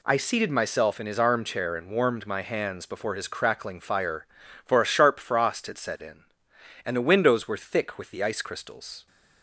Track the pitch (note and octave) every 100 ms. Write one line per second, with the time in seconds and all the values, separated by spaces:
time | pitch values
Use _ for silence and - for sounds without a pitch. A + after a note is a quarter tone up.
0 | - C#3 - A#3 G#3+ C3+ A2 - A2 -
1 | G#2 G#2 A#2 A#2+ G#2+ G2+ F2 E2+ F2 A2
2 | B2 A#2+ G2+ G2 F2+ A2 G#2 F2+ - G2
3 | A2 G2 - - A#2 G#2+ G#2 F2 - G2+
4 | F2+ D#2 - - - - - B2 G#2+ -
5 | D3 - - A#2 A2+ - - - - D#2+
6 | D#2 D#2+ _ _ _ _ - - - B2
7 | B2 G3 D#3+ A2+ - G#2 - C#3+ - -
8 | F#2+ F#2 G#2 A2 - - - - - -
9 | _ _ _ _